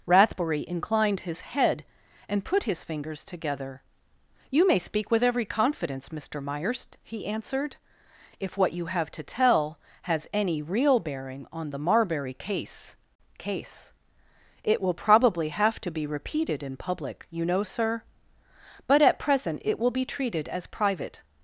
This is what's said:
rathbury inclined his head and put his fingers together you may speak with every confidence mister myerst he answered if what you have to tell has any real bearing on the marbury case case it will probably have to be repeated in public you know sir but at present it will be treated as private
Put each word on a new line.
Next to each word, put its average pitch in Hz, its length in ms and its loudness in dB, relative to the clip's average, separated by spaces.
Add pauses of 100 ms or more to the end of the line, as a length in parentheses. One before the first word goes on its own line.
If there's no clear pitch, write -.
rathbury 175 600 4
inclined 208 540 0
his - 200 -6
head 175 440 0 (420)
and 196 180 -2
put 392 180 2
his 185 200 -2
fingers 151 400 -8
together 139 600 -6 (680)
you 330 180 4
may 247 120 4
speak - 320 -2
with 226 100 2
every 240 240 0
confidence 202 680 -2
mister 151 300 -8
myerst 147 640 -6
he - 240 -8
answered 262 480 -4 (640)
if - 180 -6
what 196 160 4
you 170 140 -4
have 170 240 -2
to 156 120 -10
tell 170 560 2 (240)
has 160 300 -2
any 180 300 0
real 233 380 4
bearing 135 520 -8
on 160 160 -6
the 139 100 -6
marbury 160 540 2
case - 640 -8 (400)
case - 560 -8 (720)
it - 160 2
will 185 140 0
probably 202 560 4
have 208 320 0
to 175 80 -4
be 156 160 -4
repeated 151 560 -4
in 135 160 -8
public 156 500 -6
you 165 160 -2
know 180 180 2
sir 226 400 -2 (840)
but 294 160 6
at 277 160 6
present 262 480 0
it - 120 0
will 247 120 2
be 254 160 -2
treated 185 420 -4
as 180 180 -6
private 190 560 -2 (220)